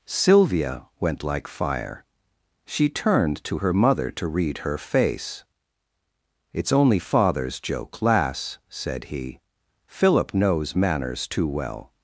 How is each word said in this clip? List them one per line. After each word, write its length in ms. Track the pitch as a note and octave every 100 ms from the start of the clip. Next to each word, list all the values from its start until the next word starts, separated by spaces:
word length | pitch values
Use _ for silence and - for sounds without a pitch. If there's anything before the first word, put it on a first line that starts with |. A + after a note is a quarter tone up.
Sylvia 800 | - - - G3+ F3 F2+ C#2 B1+ - _
went 240 | E2+ D2
like 240 | D2 C#2+ -
fire; 580 | - D2 C2 G1+ - _ _ _ _ _ _
she 240 | - - D3
turned 540 | - G#3+ F3 D#2+ D2
to 160 | - D#2
her 140 | G2
mother 380 | F2+ B2 F2+ B1
to 160 | - E2+
read 320 | E2 D#2+ C#2
her 180 | D2 D2
face. 680 | - C3+ F#2+ A1 - - _ _ _ _ _ _ _ _ _ _ _
'It's 200 | D#2+ -
only 260 | C#3 C#3 G2
father's 600 | - C3 G2 C#2 C2 -
joke, 420 | - C2+ A1+ -
lass,' 560 | A2+ A2 C#2 C2 - - _
said 360 | - - C2
he. 340 | A1+ D2 B1+ - _ _ _ _ _
'Philip 480 | - F#3+ C#3+ -
knows 400 | F#2+ G2 E2+ D2+
manners 520 | F#2 F#2+ D2+ B1+ B1+ -
too 200 | - D#2+
well.' 440 | C#2+ B1+ G#1+ G#1+ _